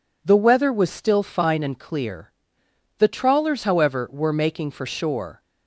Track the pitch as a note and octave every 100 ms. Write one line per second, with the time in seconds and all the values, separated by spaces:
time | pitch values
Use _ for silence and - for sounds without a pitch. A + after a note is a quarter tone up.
0 | _ _ D#3 G#3 A3 B3+ C#4 A3 F3+ -
1 | - G3+ G3 - E3 D#3+ D3 C3+ - D#3
2 | A#2 E2+ - _ _ _ _ _ _ _
3 | G#3+ - B3+ C#4+ D#4 C#4 G#3+ F3 D3+ C3
4 | B2 C#3+ D#3 D3+ D#3 D#3 D3+ - C3 -
5 | D#3+ B2+ F2 D2+ _ _